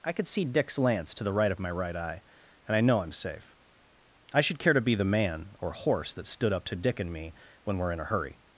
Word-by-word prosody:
I 165 - -1
could 170 - -3
see 200 -1 +1
Dick's 140 +1 +1
lance 115 - +1
to - - -4
the 100 -1 -1
right 105 0 +3
of 95 - -5
my 90 -2 -4
right 90 0 -4
eye, 85 -1 -6 0.5
and 110 - +1
I 110 - +4
know 120 -2 +5
I'm 80 -4 -9
safe. - - -2 0.8
I 145 - +7
should 150 0 +3
care 170 -2 +6
to 135 - +4
be 120 0 +3
the 100 -2 0
man 100 -2 0
or - - -5
horse - - -1
that - - -7
stood - - +1
up - - -3
to - - -4
Dick 110 +7 -1
and 90 -4 -4
me 80 0 -10 0.3
when 100 -2 -2
we're 90 -1 -1
in 85 - -5
a 75 - -6
hurry." - - -3
100 Hz, 265 wpm, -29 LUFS, 85-125 Hz, 0.8 s, I